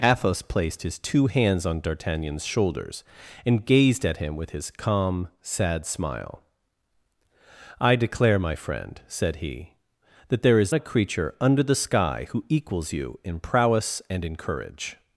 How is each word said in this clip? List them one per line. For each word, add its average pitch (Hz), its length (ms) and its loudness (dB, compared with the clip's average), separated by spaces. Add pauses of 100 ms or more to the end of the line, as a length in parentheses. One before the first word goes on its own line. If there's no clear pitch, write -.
Athos 117 400 2
placed 82 400 -2
his 87 180 -6
two 139 280 2
hands 98 380 2
on 82 140 -2
D'Artagnan's 80 680 -4
shoulders, 87 580 -2 (420)
and 117 200 2
gazed 131 400 4
at 82 120 0
him 76 180 -4
with 80 140 -6
his 73 220 -8
calm, 92 580 -2 (120)
sad 82 440 -2
smile. 60 560 -6 (1400)
"I 123 160 4
declare, 117 440 4
my 82 160 0
friend," 52 520 -8
said 80 300 -2
he, 71 380 -10 (540)
"that 120 120 0
there 117 180 6
is 104 160 4
a 156 60 2
creature 95 600 -2
under 135 240 4
the 135 120 2
sky 73 540 -2
who - 200 -6
equals 98 440 -2
you 65 300 -8
in 85 160 -8
prowess 117 720 0
and 90 160 -4
in 80 120 -8
courage. - 600 -10 (200)